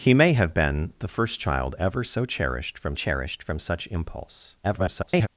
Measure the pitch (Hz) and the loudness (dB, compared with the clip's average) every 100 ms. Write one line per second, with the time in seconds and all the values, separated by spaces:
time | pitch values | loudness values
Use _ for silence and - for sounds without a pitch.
0 | 135 131 170 131 87 82 76 73 80 - | 6 8 8 6 2 2 2 2 -4 -6
1 | 110 - 117 - - 67 65 - 92 127 | -8 -2 -2 -2 -2 0 -2 -2 -2 0
2 | 120 - 123 - 67 62 - - 78 71 | -2 -2 -2 -2 -2 -2 -6 -8 -6 -4
3 | - 69 65 - - 80 - 87 - 85 | -2 -2 -4 -8 -6 -4 -2 -4 -4 -6
4 | 80 - - - - _ 98 95 92 - | -6 -8 -12 -14 -14 _ -4 -2 -2 -2
5 | - 180 107 | 0 0 0